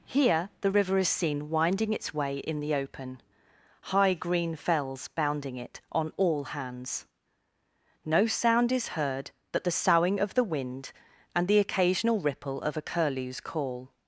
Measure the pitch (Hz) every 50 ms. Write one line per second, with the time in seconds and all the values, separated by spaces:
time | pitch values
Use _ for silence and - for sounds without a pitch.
0 | _ - - 277 285 220 165 160 180 202 _ _ - 196 190 208 196 180 190 190
1 | 185 - - - 175 156 147 147 151 151 160 156 160 170 190 185 220 202 220 -
2 | - - - 151 143 139 139 139 - - 156 151 147 151 151 139 139 135 - -
3 | 135 127 131 127 _ _ _ _ _ _ _ _ _ _ _ _ - - 190 196
4 | 196 190 185 156 - 175 175 175 170 165 160 - - - 165 151 139 135 135 131
5 | - - _ - 151 147 147 147 135 139 123 123 120 - - - _ _ - 165
6 | 156 156 - - 190 175 160 147 139 - - 147 135 127 123 123 127 - - -
7 | - _ _ _ _ _ _ _ _ _ _ _ _ _ _ _ _ _ _ _
8 | _ 156 156 170 220 220 - - - 233 226 233 247 233 254 254 - - - 160
9 | 147 139 131 135 139 - _ _ _ _ - - - 180 - - - 190 170 165
10 | 170 185 202 190 - 196 - 247 247 196 160 143 127 127 127 135 135 - - -
11 | - _ _ _ _ _ _ 175 180 175 208 208 196 - - - 185 180 185 -
12 | - 233 233 202 151 151 135 _ - 143 135 139 - 151 143 160 - - - 170
13 | 165 147 135 131 127 127 127 - _ - - 160 143 131 127 123 127 127 _ _
14 | _